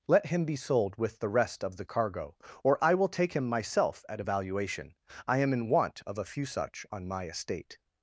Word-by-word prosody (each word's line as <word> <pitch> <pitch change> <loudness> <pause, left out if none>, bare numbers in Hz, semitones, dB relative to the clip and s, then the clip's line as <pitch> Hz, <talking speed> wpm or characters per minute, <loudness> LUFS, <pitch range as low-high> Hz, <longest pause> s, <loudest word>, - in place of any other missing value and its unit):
Let 200 - +7
him 170 +2 +1
be 155 -1 -1
sold 100 -7 +1
with 115 0 -2
the - - -1
rest 120 +2 +2
of 95 -1 -4
the 100 - -8
cargo, 110 -1 -2 0.3
or 140 +3 +5
I 165 +3 +8
will 195 +1 +4
take 180 -1 0
him 140 -5 0
myself 115 -3 +1
at 110 - -7
a - - -4
valuation. 100 -1 -3 0.3
I 125 +3 +3
am 135 -1 +4
in 115 -3 -1
want - - +3
of - - -7
a - - -2
few 140 - -5
such - - -5
on 90 -3 -8
my 95 -1 -4
estate." - - -7
115 Hz, 225 wpm, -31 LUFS, 100-145 Hz, 0.3 s, I